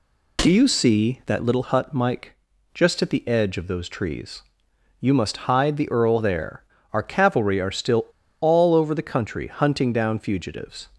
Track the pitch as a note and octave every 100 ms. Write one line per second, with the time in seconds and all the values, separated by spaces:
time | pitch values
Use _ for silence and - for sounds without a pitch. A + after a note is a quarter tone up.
0 | _ _ _ - D3+ G3 C4 - B2+ G#2
1 | A2 B2+ - A2 A#2 A#2+ - C3 - B2+
2 | B2 B2 - _ _ _ _ - F3 -
3 | F3 C3+ - A#2 G#2 F#2 F2+ F2+ E2+ -
4 | F#2 B1 G#1+ - _ _ _ _ _ _
5 | B2 C#3 G#2+ - - B2+ D3 D3 D3+ A#2+
6 | A2+ A2+ G#2+ E2+ - - _ _ _ G#2+
7 | - - G3 C#3 G2+ G2 F#2+ - - A2+
8 | - _ _ _ D#3+ E3 F3 E3 D3+ D#3
9 | D#3+ C3+ G#2 - A#1+ - D3 C#3+ B2+ A#2
10 | A2 A2 - F#2+ D#2+ - - - -